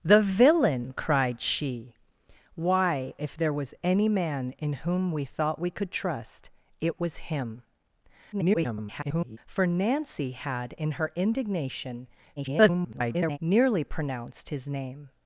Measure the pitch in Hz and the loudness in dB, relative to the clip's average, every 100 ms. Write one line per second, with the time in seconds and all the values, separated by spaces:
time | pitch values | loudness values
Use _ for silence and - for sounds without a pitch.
0 | 156 214 202 190 262 339 214 127 127 - | 8 6 6 6 6 8 4 2 -4 -6
1 | - 143 127 120 - - 143 120 120 _ | 0 2 2 -2 -4 -2 -2 -6 -10 _
2 | _ _ _ - _ - 170 185 185 143 | _ _ _ -20 _ -4 0 2 2 0
3 | 131 - 147 - 160 147 139 - 175 185 | -4 -6 -8 -2 0 0 -4 -4 2 2
4 | 214 202 165 143 127 - 151 143 175 180 | 4 2 0 -2 -4 -4 -4 -2 -2 0
5 | 185 156 139 - 156 156 175 - 190 - | 0 -2 -4 -2 -2 0 -6 -4 -6 -4
6 | 185 131 - - - _ _ _ 165 - | -4 -4 -8 -16 -20 _ _ _ -4 -2
7 | 170 - - 151 120 117 _ _ _ _ | -6 -6 -6 -4 -4 -8 _ _ _ _
8 | _ _ - 202 170 202 135 107 107 - | _ _ -8 0 2 2 2 -2 -6 -6
9 | 147 160 120 110 - - 180 175 202 285 | -4 -2 -4 -8 -8 0 2 2 2 0
10 | 294 - 135 127 143 123 123 - 156 151 | -2 -4 -4 -4 -6 -4 -6 -4 -4 -2
11 | 156 - 196 233 220 185 135 - 135 120 | -2 0 0 0 -2 -2 -2 -6 -8 -10
12 | 127 _ - - 135 143 214 175 175 135 | -12 _ -16 -8 -2 6 6 6 -2 -2
13 | 120 117 165 143 165 208 262 208 - - | -2 0 0 0 2 4 4 2 0 -2
14 | 143 127 123 - - 143 131 139 131 139 | -2 -4 -6 -10 -6 -6 -4 -6 -6 -10
15 | 143 _ | -16 _